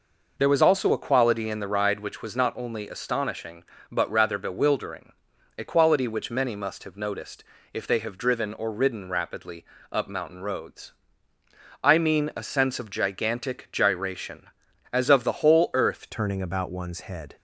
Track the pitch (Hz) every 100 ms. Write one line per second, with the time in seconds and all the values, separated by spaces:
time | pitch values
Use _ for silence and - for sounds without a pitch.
0 | _ _ _ _ 139 139 160 190 190 131
1 | - 131 117 113 110 107 101 101 101 101
2 | 104 - 110 113 123 - 123 110 104 -
3 | - 131 135 - 85 85 _ - - 117
4 | 104 110 107 101 98 92 147 143 92 80
5 | - _ _ _ _ - 117 170 160 147
6 | 123 110 104 120 131 101 98 - 98 92
7 | 104 92 78 - - - _ 110 - 120
8 | 107 95 123 117 104 - 113 107 131 113
9 | 92 90 85 95 92 85 _ - - 107
10 | 101 98 80 90 98 90 80 - - _
11 | _ _ _ _ _ _ - - 135 165
12 | 160 156 147 - 117 139 135 131 113 107
13 | 98 98 110 120 135 127 - - 104 90
14 | 95 90 - 78 - _ _ _ _ 127
15 | 127 139 117 - 151 160 - 131 113 -
16 | - - 101 98 90 95 92 90 90 85
17 | - 87 73 -